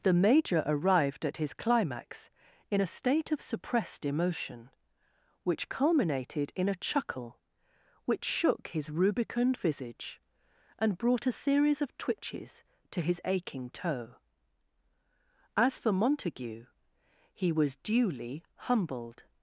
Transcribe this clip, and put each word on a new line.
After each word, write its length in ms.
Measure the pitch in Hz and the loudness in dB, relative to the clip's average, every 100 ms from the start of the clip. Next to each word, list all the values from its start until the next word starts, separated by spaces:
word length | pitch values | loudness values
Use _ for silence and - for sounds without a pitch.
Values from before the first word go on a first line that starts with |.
The 100 | 190 | 4
Major 500 | 175 196 294 - 165 | 4 6 6 4 0
arrived 600 | - 147 175 180 139 - | 2 0 4 4 2 -2
at 120 | 147 - | -6 -2
his 160 | 151 | -4
climax 760 | - 226 240 170 120 - - - _ _ _ _ | -2 2 2 2 -4 -10 -18 -18 _ _ _ _
in 100 | 196 | 0
a 80 | 196 | 0
state 460 | - 247 302 - | -2 0 0 0
of 80 | 302 | -4
suppressed 640 | - - - 240 180 - | -2 -8 -2 -2 -2 -6
emotion, 680 | 143 143 180 165 - 120 117 _ _ _ _ _ _ _ | -2 0 0 0 -8 -10 -16 _ _ _ _ _ _ _
which 260 | 180 156 - | -2 -2 -4
culminated 840 | - 294 330 175 135 127 151 143 | 0 2 4 2 0 -2 -4 -4
in 140 | - 185 | -2 -2
a 60 | |
chuckle, 680 | 185 - 277 - - 120 - _ _ _ _ _ _ | -2 -2 -2 -2 -10 -10 -14 _ _ _ _ _ _
which 180 | - 240 | -2 -2
shook 460 | - - 330 - - | -2 0 2 0 -4
his 200 | 160 147 | -6 -4
rubicund 680 | 151 190 202 226 240 247 254 | 2 2 2 -2 0 0 2
visage 640 | 170 143 120 - - - _ _ _ _ _ _ | -2 -2 -8 -10 -14 -14 _ _ _ _ _ _
and 200 | 220 180 | -2 2
brought 280 | 233 247 262 | 2 2 0
a 60 | |
series 480 | - - 277 294 294 | -2 2 4 4 2
of 160 | 285 - | -2 -4
twitches 680 | - - - - - - _ _ _ | -4 -4 -4 -8 -12 -18 _ _ _
to 100 | - | -4
his 200 | 151 175 | -2 -2
aching 460 | - 190 - 135 123 | 0 -2 -2 -8 -8
toe. 440 | - 175 131 117 - _ _ _ _ _ _ _ _ _ _ _ _ _ - | -4 -2 -4 -6 -14 _ _ _ _ _ _ _ _ _ _ _ _ _ 2
As 220 | 262 - | 2 2
for 120 | 233 | 0
Montague, 760 | 190 240 294 170 - 120 113 117 _ _ _ _ _ _ | 2 2 0 -4 -6 -10 -10 -16 _ _ _ _ _ _
he 160 | _ 180 | _ 0
was 240 | 156 147 | 2 2
duly 680 | - - 226 226 127 120 151 _ | 0 0 2 2 -2 -8 -10 _
humbled. 680 | _ - 240 170 127 117 117 - _ | _ 0 2 2 -4 -6 -14 -20 _